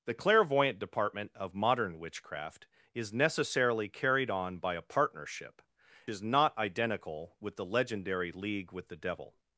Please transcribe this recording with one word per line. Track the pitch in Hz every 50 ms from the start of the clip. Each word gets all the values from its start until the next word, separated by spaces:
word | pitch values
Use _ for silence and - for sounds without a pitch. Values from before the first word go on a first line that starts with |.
| _
The | - 117
clairvoyant | - - 185 214 226 202 151 139 139 139 135 107 98
department | 107 - - 120 104 104 - 101 104 - _
of | 104 98 92 82
modern | 98 104 117 127 120 110 92 82 80
witchcraft | 82 82 - - - - - 73 76 80 - - - _ _ _ _ _ _
is | 120 113 104 107
necessarily | 117 143 160 - - 143 - - 139 127 123 117 110 107
carried | 101 - - - 135 131 135 131 110
on | 101 95 92 90 90
by | 85 80 92 87
a | 85
partnership, | - _ - 139 143 - - 78 73 - - - - 57 _ - _ _ _ _ _ - - - _ -
is | 107 95
not | 104 113 127 143 151 147 -
identical | 110 110 104 85 117 117 117 104 92 - 87 78 76 82 85 _ _
with | 104 104 -
the | - 98
legendary | 90 101 120 127 113 113 101 90 95 95 92 90 85
league | 78 92 98 107 104 101 92 82
with | 92 92 - _
the | 90
devil. | 80 - 90 87 76 69 - _ _ _ _ _